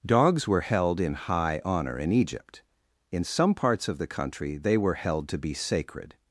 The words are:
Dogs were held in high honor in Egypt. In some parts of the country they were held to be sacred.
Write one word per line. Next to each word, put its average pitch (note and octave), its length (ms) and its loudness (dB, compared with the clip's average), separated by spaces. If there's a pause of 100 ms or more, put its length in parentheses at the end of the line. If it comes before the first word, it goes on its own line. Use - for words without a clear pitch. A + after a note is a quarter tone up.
Dogs D3 440 4
were F#2+ 140 4
held F2 380 2
in D#2+ 140 0
high D#2+ 500 -2
honor D2+ 340 -2
in D2 140 -2
Egypt. - 520 -2 (480)
In F2 120 -2
some F#3 300 2
parts A#2+ 340 0
of D#2+ 120 -6
the D#2 100 -6
country D2 520 -6
they G2+ 200 2
were G2 160 2
held D#2 360 -2
to F2+ 100 -4
be D2+ 160 -4
sacred. - 600 -6 (160)